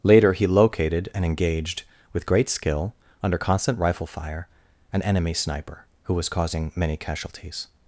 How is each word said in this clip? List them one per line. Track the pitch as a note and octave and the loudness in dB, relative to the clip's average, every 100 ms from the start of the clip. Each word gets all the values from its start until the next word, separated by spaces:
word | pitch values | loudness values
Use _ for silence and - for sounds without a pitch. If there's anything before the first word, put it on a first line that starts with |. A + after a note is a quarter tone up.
Later | G2 A2 G#2 | 8 8 8
he | F#2 F#2+ | 4 4
located | F#2+ A2 - D#2 E2+ F#2 | 6 4 2 -2 -2 -4
and | G2+ | -4
engaged | E2+ D#2+ E2+ D#2+ D#2+ - - _ _ | -2 0 0 -2 -4 -10 -14 _ _
with | E2+ | -8
great | - F#2+ C3+ | 0 2 2
skill, | - - D2 F#2+ _ _ _ | -4 -2 -2 -4 _ _ _
under | G2 F2 | -2 -2
constant | - F#2+ - A#2+ | 0 0 0 0
rifle | F2 F2 D#2+ | 0 -2 -8
fire, | - D#2 D#2 - _ _ _ _ | -10 -8 -10 -12 _ _ _ _
an | G2 | -4
enemy | G#2 F#2+ E2 | 0 0 0
sniper | E2 - D2 D2+ D2 _ _ | -2 -6 -6 -10 -18 _ _
who | - | -4
was | F2 D#2 | -4 -2
causing | - E2 E2 D#2 | -2 -2 -2 -4
many | - E2 D2+ | -2 -2 -4
casualties. | - D#2 - - D#2 - - _ | -6 -8 -10 -14 -16 -14 -16 _